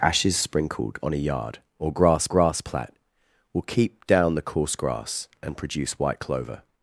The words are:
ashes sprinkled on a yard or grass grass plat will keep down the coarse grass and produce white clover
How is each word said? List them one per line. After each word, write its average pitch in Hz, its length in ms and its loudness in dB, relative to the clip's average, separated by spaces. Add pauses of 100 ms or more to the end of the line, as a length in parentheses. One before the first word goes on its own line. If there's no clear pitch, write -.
ashes 85 340 2
sprinkled 76 680 -4
on 78 100 -2
a 73 40 -2
yard 67 420 -4 (180)
or 78 160 -4
grass 82 340 6
grass 85 340 2
plat - 320 -8 (600)
will 90 100 -2
keep - 460 0
down 87 260 6
the 76 80 0
coarse - 320 -2
grass 58 540 -6 (120)
and 73 160 -10
produce 71 360 -4
white 69 260 -2
clover 60 460 -6 (180)